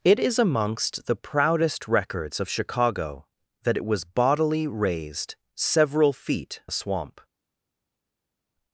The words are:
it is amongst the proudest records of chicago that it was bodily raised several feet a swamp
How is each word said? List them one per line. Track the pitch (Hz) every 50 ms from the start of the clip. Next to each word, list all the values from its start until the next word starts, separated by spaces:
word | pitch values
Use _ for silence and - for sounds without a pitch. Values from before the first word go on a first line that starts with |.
| _
it | 180 208
is | 233 262 254 226 -
amongst | 233 185 139 113 107 104 110 - - - - - -
the | - 120
proudest | - - - - 147 143 156 170 156 165 156 - - -
records | - 113 107 95 _ - 90 78 76 - -
of | 98 -
chicago | - - - - - 127 120 120 101 92 82 76 71 67 - _ _ _ _ _ _ _ _
that | 120 113
it | - -
was | 107 107 92 -
bodily | - _ 127 120 131 147 151 160 151 156 160 156
raised | 147 110 107 104 95 87 82 78 76 73 - - - - _ _ _ _
several | - - - - 160 156 143 143 156 151 143 135
feet | - - - 139 87 67 _ - - _
a | -
swamp | - - - 101 98 90 76 - _ - _ _ _ _ _ _ _ _ _ _ _ _ _ _ _ _ _ _ _ _ _ _ _ _ _ _ _ _ _ _